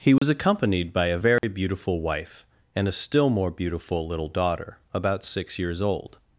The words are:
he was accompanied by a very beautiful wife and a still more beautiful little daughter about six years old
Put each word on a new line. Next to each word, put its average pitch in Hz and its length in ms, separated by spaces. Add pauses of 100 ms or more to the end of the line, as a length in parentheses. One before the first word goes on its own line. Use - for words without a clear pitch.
he 135 120
was 135 140
accompanied 110 640
by 87 160
a 87 100
very 117 320
beautiful 95 520
wife 80 460 (280)
and 101 120
a 98 40
still 143 400
more 95 180
beautiful 85 580
little 80 220
daughter 85 480 (160)
about 98 300
six - 340
years 87 240
old 98 380 (200)